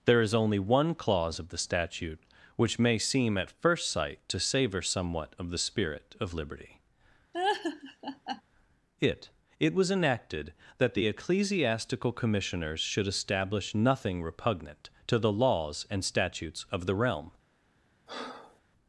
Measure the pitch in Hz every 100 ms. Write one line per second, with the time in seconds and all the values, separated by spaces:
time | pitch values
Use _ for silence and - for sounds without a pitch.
0 | - 120 110 113 110 101 95 131 160 165
1 | - 95 82 80 85 85 - 90 82 -
2 | 82 78 _ - - - 113 - 120 110
3 | - 139 117 101 85 - 170 170 - -
4 | 73 76 - 98 - 135 127 95 - 101
5 | 90 82 76 - 87 85 - - 85 71
6 | _ - 98 85 73 71 - - _ _
7 | _ _ _ 339 381 415 359 - 269 -
8 | 269 269 - 240 _ _ _ _ _ _
9 | 143 76 - _ _ _ 156 175 180 196
10 | 156 117 - 80 73 - - - 123 104
11 | 107 104 - 185 202 202 123 113 - 131
12 | 123 110 113 104 - 90 78 80 - -
13 | 98 98 - 98 95 104 - 107 120 131
14 | 107 90 80 - 120 90 73 73 - _
15 | - 120 110 101 110 95 76 76 - 98
16 | - 117 90 - 80 - - 95 90 98
17 | 123 80 80 _ _ _ _ _ _ _
18 | - - - - - _ _ _